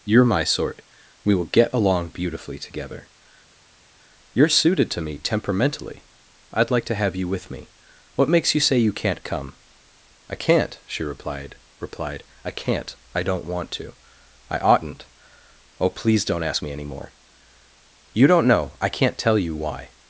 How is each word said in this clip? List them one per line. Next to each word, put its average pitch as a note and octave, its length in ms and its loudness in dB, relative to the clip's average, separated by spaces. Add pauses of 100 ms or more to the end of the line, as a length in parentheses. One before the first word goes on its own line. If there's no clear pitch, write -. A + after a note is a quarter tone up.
You're A#2 220 6
my F#2+ 180 2
sort. - 380 -2 (420)
We G#2 120 4
will F2+ 100 0
get A#2 260 4
along F#2 380 2
beautifully D#2+ 480 -6
together. C#2 520 -12 (1200)
You're C#3 140 6
suited D#3 440 2
to E2+ 100 -4
me D#2 160 -6
temperamentally. G#2+ 880 -4 (480)
I'd A#2+ 200 2
like A#2+ 140 0
to A2 100 -2
have G2 200 0
you F#2 120 -2
with F#2 220 -4
me. C2+ 200 -12 (460)
What C#3 120 2
makes E3+ 260 2
you D3+ 60 2
say C3+ 180 2
you A2 140 4
can't G2 300 -4
come?" C#2 320 -6 (720)
"I - 60 -8
can't," - 500 0
she - 200 -8
replied C#2+ 540 -8 (200)
replied. D2 460 -8 (200)
"I F2+ 60 -4
can't. - 460 -4 (180)
I F2+ 80 -2
don't F#2 240 -2
want F2 260 -6
to. - 220 -10 (560)
I - 80 -2
oughtn't. - 480 0 (760)
Oh, F#2 100 2
please A2 340 0
don't F2 180 -2
ask D#2 220 -4
me D2 100 -6
any D2 140 -8
more. C#2 260 -10 (1000)
You A#2+ 120 6
don't D#3+ 220 6
know. D#2+ 320 2
I - 80 0
can't - 300 -2
tell A2 200 2
you E2+ 160 -2
why." D2+ 360 -6 (200)